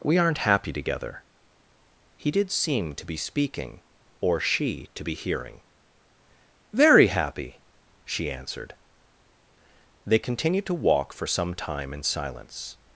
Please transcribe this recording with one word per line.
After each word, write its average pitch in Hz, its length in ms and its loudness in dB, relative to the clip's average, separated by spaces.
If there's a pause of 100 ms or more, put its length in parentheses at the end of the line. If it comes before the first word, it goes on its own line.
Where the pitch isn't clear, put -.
"We 160 140 2
aren't 170 220 2
happy 98 340 2
together." 65 500 -6 (920)
He - 160 -2
did 196 200 0
seem 92 440 -2
to - 100 -12
be 85 120 -6
speaking, 71 640 -4 (380)
or 85 200 2
she 82 560 -2
to - 80 -10
be 78 120 -4
hearing. 64 460 -6 (1120)
"Very 226 360 8
happy," 73 520 -4 (460)
she 76 260 -4
answered. 65 440 -10 (1300)
They 110 140 4
continued 165 480 0
to 185 60 -2
walk 80 400 2
for - 140 -6
some 87 260 -2
time 71 400 -6
in 71 100 -8
silence. - 760 -8 (180)